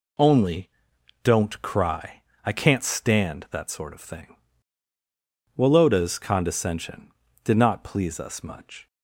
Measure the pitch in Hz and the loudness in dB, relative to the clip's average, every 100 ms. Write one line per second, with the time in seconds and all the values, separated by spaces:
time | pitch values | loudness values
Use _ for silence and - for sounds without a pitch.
0 | _ - 147 139 92 85 - _ _ _ | _ 2 4 6 2 -4 -12 _ _ _
1 | _ _ - 113 104 - - 104 87 80 | _ _ 4 4 2 -6 -4 -2 0 -4
2 | - - _ _ - - 156 127 - - | -10 -20 _ _ -8 0 0 0 -2 -4
3 | - 107 90 76 - 78 78 - 76 - | 0 2 0 -6 -10 -10 -10 -12 -12 -14
4 | - 82 - - _ _ _ _ _ _ | -16 -16 -16 -20 _ _ _ _ _ _
5 | _ _ _ _ _ - 131 160 156 95 | _ _ _ _ _ 0 4 6 6 4
6 | 87 - - 98 85 - 92 85 - - | 0 -6 -2 -2 -2 -4 -6 -6 -8 -16
7 | - _ _ _ - 110 117 98 - 101 | -20 _ _ _ 0 2 2 0 -8 -4
8 | 90 78 - - - - - - - _ | -4 -6 -12 -12 -14 -16 -20 -20 -20 _